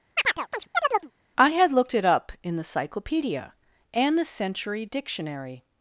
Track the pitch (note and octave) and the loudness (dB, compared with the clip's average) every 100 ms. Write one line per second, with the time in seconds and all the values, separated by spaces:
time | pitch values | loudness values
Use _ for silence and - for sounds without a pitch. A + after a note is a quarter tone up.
0 | _ - - - C4+ A4+ - F5 D5+ G#4+ | _ -2 -2 -2 -6 -8 -4 -2 0 0
1 | C#4+ _ _ - C4+ E4 F#4 B3+ B3+ A#3 | -4 _ _ 4 4 6 4 4 2 2
2 | F#3 D3+ - - F3 E3+ - D#3 C#3+ G#3 | 4 4 0 -10 -6 -6 -4 -4 -4 -8
3 | - D#4+ C#4+ C#3 A2+ _ _ _ _ A3+ | -4 -2 -2 -4 -8 _ _ _ _ 0
4 | C#4 D#4+ E4 - F#3+ F#3+ G#3 G#3 A3 C#4 | 2 2 0 -4 -4 -4 -6 -6 -4 -6
5 | C#4 - D#3 C#3+ C3 C3 _ _ | -6 -6 -6 -8 -10 -14 _ _